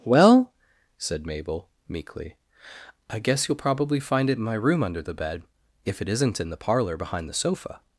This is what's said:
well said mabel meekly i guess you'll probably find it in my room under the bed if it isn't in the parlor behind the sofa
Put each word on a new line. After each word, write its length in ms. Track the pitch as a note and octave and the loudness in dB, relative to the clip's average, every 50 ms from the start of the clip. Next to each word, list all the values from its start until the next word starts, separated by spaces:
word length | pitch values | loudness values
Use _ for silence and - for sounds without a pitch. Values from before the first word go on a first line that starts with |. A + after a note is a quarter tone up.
| - | 2
well 480 | A2 B2 C#3+ F3+ A3 B3 C4 B3+ - _ _ _ _ _ _ _ _ _ | 4 6 8 10 10 10 8 6 2 _ _ _ _ _ _ _ _ _
said 280 | _ - - D#2+ D2+ D#2 | _ -8 -6 -6 -6 -4
mabel 440 | D#2+ D#2 D2+ D#2 E2 D#2+ D#2 - _ _ _ _ | -6 -8 -6 -6 -6 -6 -6 -8 _ _ _ _
meekly 480 | - E2+ E2 - - - - D#2 D#2+ - _ _ _ _ _ - - - - - - _ _ _ - | -10 -10 -10 -10 -10 -14 -12 -14 -14 -16 _ _ _ _ _ -20 -20 -20 -20 -20 -20 _ _ _ -10
i 100 | - A2 | -8 -4
guess 280 | G#2+ B2+ C3+ C#3 - | 0 0 0 0 0
you'll 80 | - D3 | -2 -4
probably 440 | - - C#3 C3+ C3+ D3 C#3+ D3 C#3+ | -2 0 -2 0 0 0 -2 -2 -4
find 300 | C#3 - C3+ C3 C3+ C3+ | 0 0 0 2 2 0
it 80 | C3+ | 0
in 60 | A#2 A2 | -2 -2
my 120 | A2+ A2+ | -2 -2
room 280 | G#2+ G#2+ C#3+ F3 E3 A#2+ | 0 2 2 2 2 0
under 180 | F2+ E2+ E2 | -2 -2 -6
the 120 | D2+ F2+ E2 | -6 -8 -6
bed 300 | - D#2 D#2 E2 E2+ - _ _ _ _ _ _ _ _ | -6 -4 -6 -6 -8 -12 _ _ _ _ _ _ _ _
if 160 | G#2 G2 - | -8 -6 -4
it 80 | - - | -4 -4
isn't 300 | G#2 A#2+ C#3 B2 G2 - | 0 0 0 -2 -2 -4
in 100 | E2+ E2 | -6 -6
the 80 | E2 | -8
parlor 400 | - - - A2+ C3 A#2 F2 E2 | -6 -2 0 0 0 0 -2 -4
behind 320 | D#2+ G2 - - F2 D#2+ | -6 -6 -6 -6 -6 -6
the 60 | D2+ - | -6 -6
sofa 460 | - - E3+ F#3 - - - - - _ _ _ | -4 -2 -2 -4 -4 -6 -14 -16 -16 _ _ _